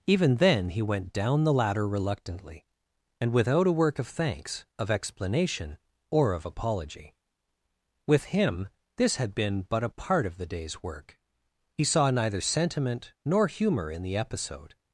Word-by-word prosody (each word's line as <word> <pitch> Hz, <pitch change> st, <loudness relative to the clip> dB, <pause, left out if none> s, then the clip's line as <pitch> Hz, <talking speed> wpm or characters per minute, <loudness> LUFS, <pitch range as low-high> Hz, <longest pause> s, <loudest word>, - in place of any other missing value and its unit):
Even 175 Hz, -10 st, +5 dB
then 165 Hz, -, +5 dB
he 110 Hz, +5 st, -3 dB
went 100 Hz, -3 st, -3 dB
down 125 Hz, +9 st, +2 dB
the 155 Hz, -1 st, +4 dB
ladder 105 Hz, -5 st, +1 dB
reluctantly, 95 Hz, -4 st, -5 dB, 0.5 s
and 120 Hz, 0 st, 0 dB
without 125 Hz, +10 st, +4 dB
a -, -, +6 dB
work 160 Hz, -4 st, +2 dB
of 130 Hz, -, -3 dB
thanks, 160 Hz, -5 st, -4 dB
of -, -, -4 dB
explanation, 95 Hz, -, -2 dB, 0.3 s
or 150 Hz, -, +4 dB
of 85 Hz, -2 st, -7 dB
apology. 105 Hz, -10 st, -6 dB, 0.9 s
With 150 Hz, -1 st, +5 dB
him 175 Hz, -, 0 dB, 0.3 s
this 245 Hz, -1 st, +3 dB
had 125 Hz, -7 st, -3 dB
been 100 Hz, -3 st, -1 dB
but 115 Hz, +5 st, -2 dB
a 120 Hz, -, -1 dB
part 185 Hz, +2 st, 0 dB
of 90 Hz, 0 st, -8 dB
the 90 Hz, -, -7 dB
day's 80 Hz, -2 st, -8 dB
work. -, -, -12 dB, 0.6 s
He 155 Hz, -, 0 dB
saw 145 Hz, -2 st, +5 dB
neither 110 Hz, -7 st, 0 dB
sentiment 150 Hz, -7 st, -1 dB
nor 200 Hz, +8 st, +4 dB
humor 205 Hz, -, -1 dB
in 80 Hz, +3 st, -8 dB
the 95 Hz, +2 st, -4 dB
episode. 110 Hz, -, -6 dB
120 Hz, 160 wpm, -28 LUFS, 95-155 Hz, 0.9 s, a